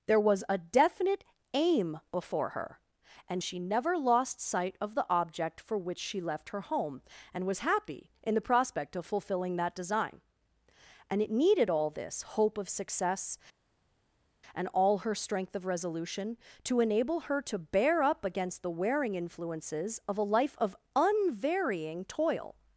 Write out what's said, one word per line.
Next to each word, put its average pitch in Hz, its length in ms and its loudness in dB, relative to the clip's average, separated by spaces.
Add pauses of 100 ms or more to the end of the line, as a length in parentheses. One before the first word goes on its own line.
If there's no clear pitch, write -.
There 214 120 6
was 208 280 4
a 196 100 0
definite 349 640 2 (300)
aim 254 460 2 (120)
before 160 380 -2
her, - 320 -6 (500)
and 180 140 -2
she 180 180 -6
never 240 380 0
lost 254 440 2
sight 185 400 -2
of 208 140 -4
the 277 140 -2
object 170 520 -2
for - 160 -4
which 180 220 -4
she - 220 -6
left 160 300 -6
her 202 100 -6
home, 180 400 -4 (320)
and 185 140 -4
was 190 140 -2
happy 330 500 -2 (120)
in 214 120 0
the 220 60 2
prospect 240 560 0
of 175 80 -6
fulfilling 185 520 -2
that 175 180 -2
design. 185 460 -4 (880)
And 196 100 0
it 214 100 0
needed 285 380 4
all 151 220 2
this - 320 -10
hope 214 340 0
of 202 120 -6
success, - 720 -4 (1160)
and 185 140 -4
all 196 300 2
her 214 160 -2
strength 185 400 -6
of 180 100 -6
resolution, 180 720 -4 (260)
to 247 160 2
enable 233 420 2
her 277 200 -2
to - 160 -6
bear 247 440 2
up 294 220 2
against 185 380 -4
the 180 80 -4
wearing 208 460 0
influences 170 920 -6
of 202 100 -2
a 214 60 2
life 214 360 2
of 196 160 0 (200)
unvarying 269 1120 0
toil. 240 520 -2 (200)